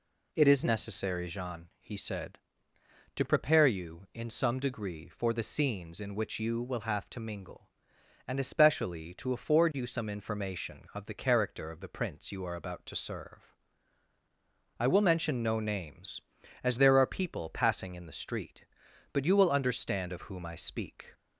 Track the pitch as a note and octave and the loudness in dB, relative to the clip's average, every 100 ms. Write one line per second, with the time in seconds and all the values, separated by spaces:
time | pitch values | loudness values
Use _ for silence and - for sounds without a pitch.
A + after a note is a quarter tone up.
0 | _ _ _ - C#3+ C#3 C#3 A2 - G2 | _ _ _ 4 6 6 4 2 4 4
1 | G2 F2+ F2 F2+ F2+ E2+ E2+ _ - G2+ | 4 -2 -4 -4 -6 -8 -12 _ -8 -4
2 | - F#2+ D#2+ - _ _ _ _ _ - | -2 -2 -4 -12 _ _ _ _ _ -20
3 | _ - C3+ C#3+ - D#3+ D3 G2 E2+ E2 | _ -4 0 0 4 6 6 2 -6 -10
4 | G2 A#2 A#2 - B2 B2+ C3+ B2+ G2+ D#2+ | -14 -8 -4 0 0 0 -2 -2 -6 -6
5 | E2 - A#2 A2+ A2 - C#3+ G2+ E2+ F2 | -12 -2 0 0 -2 0 0 -2 -8 -8
6 | G2+ G2+ A2 - A2 A#2 B2 B2 A2 G#2 | -6 -4 -4 -2 -2 -2 -2 -4 -2 -4
7 | - - A2+ G#2 F#2 - _ _ _ _ | -4 -8 -6 -8 -10 -16 _ _ _ _
8 | _ _ - C3+ C3 - D3+ - G2 E2+ | _ _ -6 -2 -2 6 6 6 -4 -4
9 | D#2+ F#2 B2+ B2 - D3+ E3 C#3+ B2 - | -8 -6 -4 -4 2 4 4 0 -2 -2
10 | G#2+ G#2 - G#2 G2 F#2 - - - G#2 | -4 -6 -6 -4 -2 -4 -8 -12 -12 -10
11 | G#2 G#2+ C3+ A#2+ G2+ - D#2+ E2 F#2 - | -10 -4 2 2 2 -4 -10 -10 -12 -6
12 | A2 D#2 - F#2+ F2+ F2 E2+ F2+ - - | -6 -6 -8 -6 -6 -6 -8 -10 -6 -4
13 | - F#2 - - - _ _ _ _ _ | -2 -4 -10 -18 -20 _ _ _ _ _
14 | _ _ _ _ _ _ _ _ B2 F#3 | _ _ _ _ _ _ _ _ 2 4
15 | G3+ E3+ - B2+ A2+ A2+ G#2+ G2+ D#2+ - | 4 2 0 0 0 0 0 -4 -6 -10
16 | - - _ _ - - B2+ A#2+ C3+ C3+ | -10 -10 _ _ -20 -4 -2 4 6 6
17 | C3 - F#3 G2+ D#2+ - A#2 - F#2 F2 | 4 0 -4 -4 -8 0 2 2 -4 -8
18 | E2+ - - A#2 - - - _ - - | -8 -8 -4 -4 -6 -14 -20 _ -20 -20
19 | _ C#3+ C3+ G3+ F#3 C#3 B2+ - - G2+ | _ -2 4 6 6 4 2 0 0 -2
20 | F2+ F2 - F#2 E2+ E2+ - - F#2 - | -2 -6 -6 -6 -6 -4 -4 -2 -6 -10
21 | - _ _ | -20 _ _